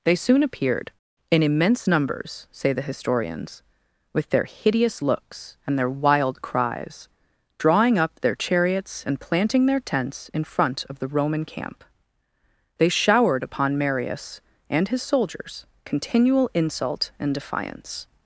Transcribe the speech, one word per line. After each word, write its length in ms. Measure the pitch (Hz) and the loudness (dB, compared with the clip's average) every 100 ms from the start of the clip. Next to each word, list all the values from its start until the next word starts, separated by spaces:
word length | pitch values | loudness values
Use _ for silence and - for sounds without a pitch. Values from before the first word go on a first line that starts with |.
They 120 | - | 2
soon 260 | 175 - 262 | 0 4 4
appeared 500 | 285 - 131 101 - _ _ _ _ | 2 -2 -2 -2 -6 _ _ _ _
"in 140 | 160 | 2
immense 440 | 151 151 175 247 - | 4 2 2 2 2
numbers," 640 | 165 139 - - - - | 2 0 -4 -8 -14 -20
say 200 | - 139 | -4 -2
the 160 | 135 139 | -2 -4
historians, 760 | 131 - 123 85 82 - - _ _ _ _ _ | -6 -2 0 0 -6 -10 -14 _ _ _ _ _
"with 160 | 147 - | -6 0
their 160 | 131 - | 0 0
hideous 580 | - 214 226 233 - | 0 0 2 0 0
looks 560 | 139 120 _ - - - | -2 -2 _ -20 -20 -14
and 140 | - 139 | -4 -2
their 100 | 127 | -2
wild 540 | 139 143 147 135 131 | 0 2 2 0 -4
cries," 680 | - 127 120 - - - - _ _ _ _ _ | -4 -2 -2 -4 -10 -14 -20 _ _ _ _ _
drawing 400 | 156 180 240 208 | 4 4 4 4
up 240 | 160 _ | 0 _
their 140 | 123 | -2
chariots 680 | - - 180 175 190 - - - | -2 0 2 2 -2 -6 -12 -6
and 120 | 139 | -6
planting 460 | - 165 214 262 | -2 0 2 2
their 160 | 262 269 | 2 0
tents 480 | - 139 127 - - | -2 -2 -2 -8 -8
in 100 | 156 | -6
front 400 | 156 - 165 147 | -4 0 0 -2
of 140 | - 139 | -10 -8
the 80 | 135 | -2
Roman 380 | 147 147 156 | 0 0 -2
camp. 380 | 151 - - - - _ _ _ _ _ _ _ _ _ | -4 -8 -12 -12 -20 _ _ _ _ _ _ _ _ _
They 120 | 170 | 2
showered 540 | - - 226 220 131 | 4 4 4 4 2
upon 360 | 139 - 139 143 | -4 -2 0 0
Marius 640 | 143 131 123 - - - _ _ _ | 0 -2 -4 -8 -10 -18 _ _ _
and 200 | 143 196 | -2 0
his 120 | 254 | -2
soldiers 640 | - 269 196 - - - - _ | 0 0 0 -6 -14 -14 -20 _
continual 680 | - 147 - 233 247 269 262 | -6 -6 0 4 4 4 2
insult 580 | 170 160 - 127 - - _ | 0 -2 -2 -6 -4 -8 _
and 140 | 143 | -4
defiance. 720 | 143 - - 50 50 - - - _ | -4 -4 -6 -6 -12 -14 -16 -16 _